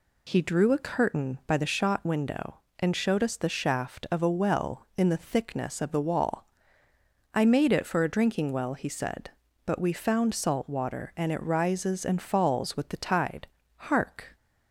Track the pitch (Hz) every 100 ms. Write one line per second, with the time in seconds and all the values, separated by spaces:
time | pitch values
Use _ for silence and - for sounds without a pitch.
0 | _ _ - 185 170 170 214 277 - -
1 | 233 147 135 131 - 151 147 - 202 196
2 | 170 156 139 - - - _ - 180 175
3 | - 202 226 - 165 - 156 127 127 -
4 | - 170 170 175 202 165 - - _ -
5 | 185 165 - 233 226 - 120 - 151 151
6 | 147 170 - - _ _ _ _ _ _
7 | _ _ _ 214 220 254 294 180 - 170
8 | 165 214 233 208 147 131 127 139 143 -
9 | - - - _ _ _ - - 175 175
10 | - 226 233 - 175 135 - 139 127 127
11 | - - 165 160 160 160 175 185 190 185
12 | - 180 - 196 170 123 - - - -
13 | - 180 147 - - _ _ _ - 269
14 | - - - _ _ _ _